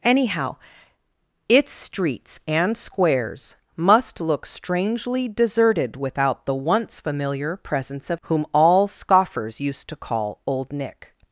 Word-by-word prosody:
Anyhow, 250 -1 +1 0.9
its 265 +4 +5
streets 165 - -1
and 170 +8 +1
squares 140 - +1 0.2
must 205 +9 +4
look 160 -3 -2
strangely 235 +8 -2
deserted 225 - +2
without 135 -1 -2
the 135 - -1
once 170 +11 0
familiar 145 +1 -4
presence 140 -5 -4
of 170 -1 -3
whom 155 -2 -1
all 175 +6 +6
scoffers 185 - +1
used 140 0 -5
to 155 - -7
call' 110 -6 -5
Old 135 -1 -3
Nick." 145 -2 -10
160 Hz, 120 wpm, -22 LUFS, 140-210 Hz, 0.9 s, all